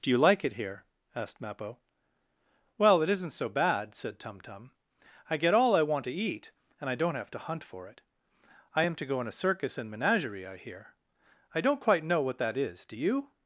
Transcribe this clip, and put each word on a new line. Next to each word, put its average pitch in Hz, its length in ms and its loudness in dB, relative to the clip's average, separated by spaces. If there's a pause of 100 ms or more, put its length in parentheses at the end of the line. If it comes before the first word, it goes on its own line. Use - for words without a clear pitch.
"Do - 80 -2
you 123 80 6
like 180 260 6
it 127 100 -2
here?" 101 320 -8 (300)
asked 113 260 -8
Mappo. 107 360 -10 (1000)
"Well, 202 240 8
it 160 80 2
isn't 185 220 0
so - 180 -4
bad," 110 440 0
said 110 260 -8
Tum 101 220 -12
Tum. 110 300 -16 (580)
"I 160 80 0
get 165 160 4
all 233 220 6
I 160 80 6
want 147 220 0
to 131 60 -4
eat, 160 400 -4 (280)
and 139 100 -6
I 127 60 0
don't 156 200 0
have 113 160 -6
to 113 80 -10
hunt 160 240 -8
for 92 240 -14
it. 110 140 -20 (720)
I 156 100 2
am 170 140 0
to 147 100 -8
go 131 140 -2
in 117 80 -4
a 104 40 -8
circus 185 460 -2
and 110 120 -8
menagerie, 117 560 -2
I 95 100 -12
hear. 98 380 -16 (600)
I 165 60 0
don't 269 220 0
quite 170 220 2
know 160 180 0
what 131 160 -2
that 113 180 -2
is, 110 300 -4
do 110 100 -14
you?" 214 380 -2 (140)